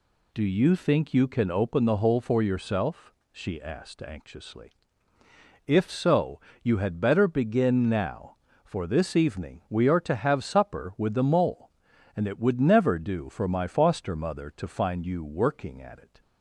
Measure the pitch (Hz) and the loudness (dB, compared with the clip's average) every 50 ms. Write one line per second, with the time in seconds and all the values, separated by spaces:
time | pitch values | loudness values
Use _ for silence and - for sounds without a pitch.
0 | _ _ _ _ _ _ _ 110 107 98 92 101 123 165 185 - - - 143 151 | _ _ _ _ _ _ _ -2 -2 0 2 2 4 4 2 2 2 0 0 0
1 | 156 - - 127 135 131 - 127 107 90 85 98 113 - - 123 120 117 110 98 | 0 2 2 2 2 2 0 -2 -2 0 0 -2 -2 0 0 0 2 2 2 2
2 | 107 113 117 123 - - 120 113 110 101 95 92 - - 104 92 107 151 170 - | 2 2 2 2 0 0 0 0 0 0 -2 -4 -4 -4 -2 -2 -2 -2 -4 -8
3 | - - _ _ _ _ _ - - 101 85 73 69 78 78 64 - - - - | -20 -20 _ _ _ _ _ -10 -8 -8 -8 -8 -10 -12 -12 -12 -14 -20 -18 -16
4 | - - 76 73 _ - - 78 - - - 58 57 58 _ _ _ _ _ _ | -16 -14 -14 -16 _ -18 -20 -18 -18 -18 -20 -20 -20 -20 _ _ _ _ _ _
5 | _ _ _ _ _ _ - - - - _ _ _ - 143 185 180 - - - | _ _ _ _ _ _ -20 -20 -20 -20 _ _ _ 4 4 4 4 2 -12 -2
6 | - 175 151 110 73 65 69 - _ - - _ _ 120 117 98 98 98 85 85 | 2 4 4 4 2 -2 -10 -18 _ -20 -20 _ _ 0 2 2 0 -2 -2 0
7 | 87 117 151 185 208 185 - 143 120 110 107 127 127 127 123 127 120 117 113 107 | 2 2 4 4 4 2 2 -2 -4 0 0 2 2 4 4 4 2 2 2 0
8 | 95 73 60 57 - - _ _ _ _ _ _ _ _ - 98 87 85 107 160 | -2 -4 -8 -14 -20 -20 _ _ _ _ _ _ _ _ -6 -6 -4 0 0 0
9 | 185 - - 170 160 147 101 92 82 69 65 - _ _ 107 110 120 131 160 175 | 0 2 2 2 2 2 0 -4 -10 -10 -12 -20 _ _ 0 2 4 4 4 2
10 | _ - 147 107 107 143 143 135 - - - 196 202 _ - 71 67 92 - - | _ -2 -4 -2 0 0 0 0 -2 0 0 0 0 _ -4 -10 -10 -10 -6 -4
11 | 107 110 104 127 131 139 156 175 180 139 - _ - _ _ _ _ _ _ _ | -4 -2 0 0 2 2 2 2 2 0 -4 _ -20 _ _ _ _ _ _ _
12 | _ _ _ 107 107 98 101 - 110 127 127 123 131 160 208 226 185 135 90 82 | _ _ _ -4 -4 -4 -4 -2 -2 -2 0 2 4 6 6 6 4 2 0 0
13 | 80 101 95 85 69 65 - - 104 92 92 90 90 90 - - 151 175 160 - | -2 -4 -6 -6 -6 -10 -6 -6 -4 -2 -2 -2 -4 -2 0 2 2 2 2 -2
14 | _ - 87 78 78 80 73 73 71 73 _ - - 90 - - 104 90 90 90 | _ -8 -6 -6 -6 -6 -8 -8 -12 -14 _ -10 -12 -10 -4 -2 -2 -2 -2 -4
15 | 82 90 90 87 80 73 76 85 110 135 - - - 78 64 65 65 62 60 - | -6 -6 -6 -6 -8 -8 -4 -2 -2 -2 -2 -6 -14 -14 -14 -14 -18 -18 -20 -20
16 | - _ _ _ _ _ _ _ | -20 _ _ _ _ _ _ _